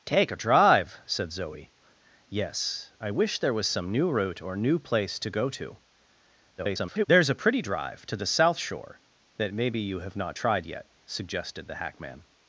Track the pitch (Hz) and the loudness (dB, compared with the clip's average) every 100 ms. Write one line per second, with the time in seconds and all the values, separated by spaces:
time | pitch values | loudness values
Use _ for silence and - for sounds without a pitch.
0 | - 160 - 92 110 139 196 120 87 - | 2 2 2 0 4 8 8 6 4 -10
1 | - - 87 92 82 73 71 _ _ _ | -6 -4 -2 -4 -6 -8 -16 _ _ _
2 | _ _ _ 101 87 - - - - _ | _ _ _ -4 -4 -4 -6 -6 -12 _
3 | 107 117 214 - 151 110 98 104 90 113 | -4 0 0 0 0 0 0 -2 0 0
4 | 180 123 95 85 87 95 117 165 - 113 | 2 2 0 -2 -6 -2 2 0 2 0
5 | 98 - 107 104 131 - 69 107 _ _ | 0 -4 -4 -2 -2 -4 -10 -12 _ _
6 | _ _ _ _ _ - 92 90 90 208 | _ _ _ _ _ -4 -2 -2 -2 -2
7 | 208 175 143 127 220 254 117 85 67 - | 6 6 6 2 2 0 -2 -4 -6 -10
8 | - 104 98 - 165 170 - 76 - - | -8 -6 -2 4 4 4 -6 -8 -10 -18
9 | _ _ _ - 107 104 123 113 101 92 | _ _ _ -4 -2 0 0 0 -2 -4
10 | 92 98 87 - 120 101 82 73 - _ | -6 -6 -6 0 2 2 -2 -12 -14 _
11 | - - 92 92 85 - 76 76 85 - | -12 -10 -6 -6 -6 -12 -12 -8 -8 -10
12 | 73 64 - _ | -14 -14 -20 _